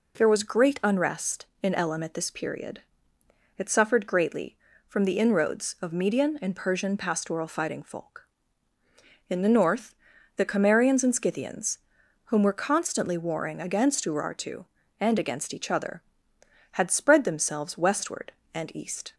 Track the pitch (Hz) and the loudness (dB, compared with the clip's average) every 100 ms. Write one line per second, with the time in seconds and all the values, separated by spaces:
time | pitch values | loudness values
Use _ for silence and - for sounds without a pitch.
0 | _ - 226 208 208 214 277 - 208 196 | _ 2 4 4 2 4 4 4 0 2
1 | 156 160 - - - _ 196 180 170 160 | 0 -2 -6 -8 -12 _ -2 0 -2 -4
2 | 160 - - - - - - 202 _ _ | -6 -6 -8 -6 -8 -8 -10 -12 _ _
3 | _ _ _ _ _ - 202 - 214 240 | _ _ _ _ _ -12 0 2 4 2
4 | 202 185 160 - - _ _ _ _ 208 | 2 0 0 -2 -10 _ _ _ _ 0
5 | 196 - 233 190 151 - - - 180 170 | 0 2 2 2 0 -2 -8 -8 -6 -2
6 | 190 240 294 302 190 185 - 180 196 196 | 0 2 0 -2 -6 -4 -2 -2 -2 -2
7 | 180 165 - 165 160 - 156 143 - - | -2 -4 -4 -6 -4 -4 -6 -6 -12 -14
8 | _ - _ _ _ _ _ _ _ _ | _ -20 _ _ _ _ _ _ _ _
9 | _ _ _ 180 202 233 170 214 - _ | _ _ _ 0 4 4 4 2 -6 _
10 | _ _ _ - 196 208 202 220 254 269 | _ _ _ -4 -2 4 4 6 6 4
11 | 254 240 180 156 123 - - - _ _ | 2 2 -2 -4 -10 -8 -8 -8 _ _
12 | _ _ _ 214 202 196 - 302 339 - | _ _ _ 2 2 0 0 0 2 -4
13 | - 175 170 156 151 156 170 190 277 277 | -2 -2 -2 -4 -4 -6 -2 2 2 2
14 | 180 151 160 - - - - _ _ _ | -2 -2 -4 -6 -10 -10 -14 _ _ _
15 | 214 214 156 123 - - - 113 - - | 0 0 -2 -6 -8 -10 -4 -4 -4 -12
16 | _ _ _ _ _ _ _ - 175 - | _ _ _ _ _ _ _ -2 0 2
17 | - 302 220 156 - 151 147 - 175 208 | 6 6 6 -2 -4 -4 -8 0 2 2
18 | - - - _ _ 165 160 - - - | -6 -10 -12 _ _ -10 -8 -10 -10 -12
19 | - | -12